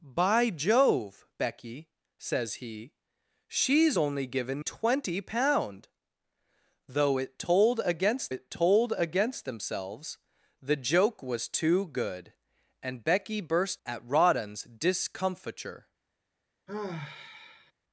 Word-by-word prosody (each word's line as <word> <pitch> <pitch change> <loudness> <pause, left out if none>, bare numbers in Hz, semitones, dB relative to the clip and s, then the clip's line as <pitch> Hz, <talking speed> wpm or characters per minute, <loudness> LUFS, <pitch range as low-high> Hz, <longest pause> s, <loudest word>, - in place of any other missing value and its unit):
"By 190 - +3
Jove, 175 - +2
Becky," 135 +7 -6 0.3
says 115 -4 -3
he, 115 +2 -11 0.5
"she's 305 +2 +4
only 140 -3 0
given 135 +3 -3
twenty 210 - -1
pound!" 235 - 0 1.0
Though 140 0 +2
it 130 0 -5
told 210 +7 +4
against 195 - 0
it 130 0 -9
told 200 +6 +3
against 190 +9 0
themselves, 110 0 -6 0.4
the 145 +3 +1
joke 175 - +2
was 120 -3 -3
too 175 +4 +2
good, 90 - -6 0.5
and 130 -3 -7
Becky 195 +5 +1
burst 175 +2 -1
at 120 -1 -7
Rawdon's 120 - +2
discomfiture. 180 +7 -3
160 Hz, 95 wpm, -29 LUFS, 125-200 Hz, 1.0 s, she's